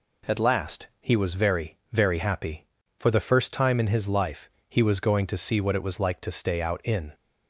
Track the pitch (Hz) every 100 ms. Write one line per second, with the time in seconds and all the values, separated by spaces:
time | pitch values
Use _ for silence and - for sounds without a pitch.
0 | _ _ - 107 113 120 82 - - _
1 | - 117 95 90 104 90 78 _ _ 110
2 | 98 85 92 92 - 76 _ _ _ _
3 | 120 107 - 127 - - 131 120 110 113
4 | 101 101 87 73 - _ _ - 110 95
5 | 110 104 98 98 - 110 98 95 98 92
6 | 95 92 - - - 85 82 87 - 104
7 | 76 - _ _